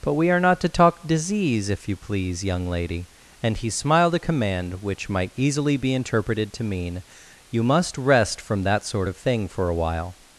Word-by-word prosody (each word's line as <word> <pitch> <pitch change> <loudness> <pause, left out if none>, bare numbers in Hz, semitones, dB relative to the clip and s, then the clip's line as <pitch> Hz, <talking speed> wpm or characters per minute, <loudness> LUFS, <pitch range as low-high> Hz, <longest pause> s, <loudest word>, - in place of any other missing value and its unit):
"But - - 0
we 165 +3 +3
are 175 - +5
not 180 0 +5
to 180 - +2
talk 170 0 +4
disease, 160 - 0
if 100 - -4
you 100 - -2
please, 90 -1 -5
young 90 -2 -3
lady," 85 0 -5 0.4
and 115 -2 +1
he 115 - -5
smiled 165 - +4
a - - +2
command 95 - -2
which 100 -1 -6
might 90 -2 -2
easily 145 +2 +2
be 130 0 -1
interpreted 110 -4 -1
to - - -7
mean: 90 -3 -5 0.5
"You 115 - 0
must 145 +7 +2
rest 130 -6 +4
from 105 -4 -3
that 100 +2 +1
sort 95 -2 -2
of 95 -1 -6
thing 115 -7 -1
for 95 -2 -3
a 85 - -1
while." 85 +2 -3
110 Hz, 200 wpm, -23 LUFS, 95-145 Hz, 0.5 s, are